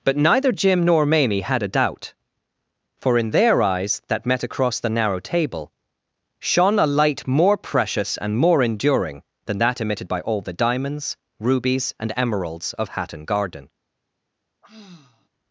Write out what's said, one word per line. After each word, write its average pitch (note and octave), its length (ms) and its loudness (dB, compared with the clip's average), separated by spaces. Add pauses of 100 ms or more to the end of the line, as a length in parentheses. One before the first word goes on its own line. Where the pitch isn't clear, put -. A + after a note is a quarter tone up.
But C#3 140 0
neither A3 340 4
Jim F#3+ 340 2
nor E3 200 4
Mamie C#3 380 2
had B2 200 -2
a G2+ 60 -2
doubt; G2+ 460 -2 (840)
for B2 200 2
in A2+ 140 0
their F3+ 300 4
eyes F#2+ 460 0
that A2+ 180 -2
met B2+ 180 0
across - 360 -2
the A2 160 -2
narrow G#2 240 0
table A#2+ 520 -4 (680)
shone G3 420 2
a D#3+ 60 4
light D3 420 0
more F3 300 4
precious - 580 -2
and G#2 220 -2
more D#3 240 4
enduring A2 600 0 (220)
than G2+ 140 -4
that A#2+ 240 0
emitted G#2 260 -4
by F2+ 140 -2
all A2 180 -2
the F#2+ 140 -10
diamonds, C3 680 -4 (220)
rubies, B2+ 600 0
and A2 160 -6
emeralds G2 580 -4
of A2 160 -4
Hatton E2 360 -8
Garden... F#2+ 440 -4 (1800)